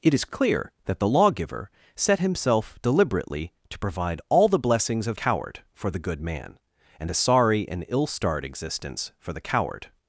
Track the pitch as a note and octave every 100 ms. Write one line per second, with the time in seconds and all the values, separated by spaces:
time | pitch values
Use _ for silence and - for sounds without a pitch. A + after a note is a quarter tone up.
0 | E3 C#3 - - B3+ F#2 - _ - F#2+
1 | G2+ C#3 G#3 F#2+ E2 A#1 G2 _ _ -
2 | - G3 F#3+ F3+ C3 A2 - - A#2+ D3
3 | F3 F#2+ - D2 E2 _ _ - G2+ F2
4 | F2 E2 _ D#3+ G#3 F#3 A#2+ A#2 - A2+
5 | A2 G#2+ C3 F#2+ - - _ _ G2+ F2
6 | F2 D#2+ E2 D#2 G1+ - _ _ _ _
7 | D#2+ E2 - B2+ A#2 G#2+ - F2 E2+ B2+
8 | D3 - F2+ D2+ C2+ C2 D#2 - C#2+ C2
9 | - _ - D2+ - A#2+ E2+ - - _